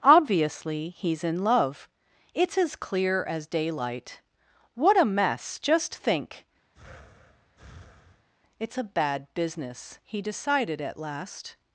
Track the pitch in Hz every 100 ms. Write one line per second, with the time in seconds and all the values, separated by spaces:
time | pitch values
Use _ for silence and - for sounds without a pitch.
0 | 269 320 294 185 151 - 160 156 160 -
1 | 175 160 170 170 202 240 135 147 - _
2 | _ _ _ - 359 - 349 - - 190
3 | 190 190 - 165 147 160 160 151 123 123
4 | - - _ _ _ _ _ - 330 415
5 | 247 196 180 123 - - - 320 - -
6 | - 160 - - _ _ _ _ - -
7 | - - - _ _ _ - - - -
8 | _ _ _ _ _ _ 220 - 214 -
9 | 147 139 139 - 165 160 127 123 - -
10 | _ 208 202 208 285 285 196 147 143 -
11 | 151 143 185 - - - _